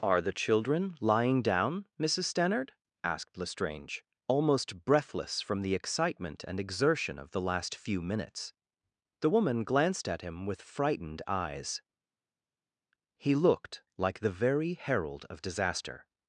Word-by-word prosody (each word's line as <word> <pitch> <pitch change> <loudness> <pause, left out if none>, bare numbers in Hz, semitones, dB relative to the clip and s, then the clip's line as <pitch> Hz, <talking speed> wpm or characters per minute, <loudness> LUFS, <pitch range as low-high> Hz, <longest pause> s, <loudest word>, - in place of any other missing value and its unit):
"Are - - +4
the - - -2
children 145 - +2
lying 120 +3 +4
down, 155 - +2
Missus 160 +4 +2
Stannard?" 175 -5 +1 0.3
asked - - -3
Lestrange, 75 -2 -5 0.3
almost 130 - +2
breathless 145 +1 +2
from 100 -1 -2
the 95 0 +1
excitement 90 - -2
and 90 +1 -6
exertion 100 - +1
of 70 - -15
the 95 - -2
last 90 -1 -1
few 100 -5 -3
minutes. 100 +5 -5 0.7
The 155 - +4
woman 155 - +4
glanced 150 +10 +3
at 85 -4 -3
him 90 +2 -9
with 100 -2 -4
frightened 85 - -2
eyes. 85 -8 -3 1.4
He 140 0 +2
looked 140 - +3
like 95 0 0
the 110 -4 -1
very 145 - +2
herald 110 - -2
of - - -12
disaster. - - -3
110 Hz, 135 wpm, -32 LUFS, 95-145 Hz, 1.4 s, Are